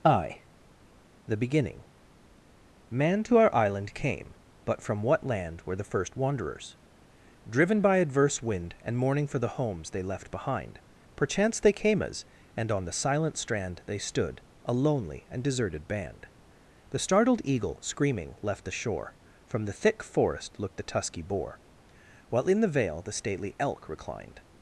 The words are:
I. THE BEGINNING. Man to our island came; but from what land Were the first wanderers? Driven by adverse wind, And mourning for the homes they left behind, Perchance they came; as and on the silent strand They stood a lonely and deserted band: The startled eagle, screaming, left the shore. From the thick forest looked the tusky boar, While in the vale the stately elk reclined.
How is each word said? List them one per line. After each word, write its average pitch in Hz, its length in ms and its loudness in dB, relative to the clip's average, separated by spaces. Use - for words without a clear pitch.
I. 104 420 4
THE 110 100 2
BEGINNING. 123 460 0
Man 160 360 2
to 240 120 6
our 226 160 8
island 117 400 2
came; - 420 -4
but 110 160 -2
from 107 220 -2
what 139 200 2
land 90 400 -4
Were 92 120 -4
the 98 80 -6
first - 340 -2
wanderers? 127 640 -4
Driven 175 320 4
by 190 160 6
adverse 143 440 4
wind, 90 400 -4
And 117 160 -2
mourning 139 300 2
for 139 120 -2
the 117 100 0
homes 95 300 -4
they 98 120 -4
left 92 300 -6
behind, 87 480 -6
Perchance 202 420 2
they 208 140 6
came; 214 280 2
as - 220 -6
and 113 160 -2
on 98 140 0
the 82 80 -6
silent 147 440 0
strand 92 500 -6
They 101 120 -4
stood 78 420 -2
a - 100 -2
lonely 123 560 0
and 123 140 -6
deserted 110 420 -2
band: 90 440 -6
The - 80 -2
startled 226 440 4
eagle, 107 380 -2
screaming, 107 600 -2
left 101 260 -4
the 92 40 -6
shore. 82 460 -6
From 107 200 -4
the 101 80 -6
thick - 300 0
forest - 560 -2
looked 104 180 -6
the - 60 -8
tusky - 400 -6
boar, 87 360 -6
While 127 180 0
in 190 120 4
the 226 80 4
vale 95 340 0
the 101 100 -8
stately 98 460 -4
elk 131 320 -4
reclined. 55 520 -12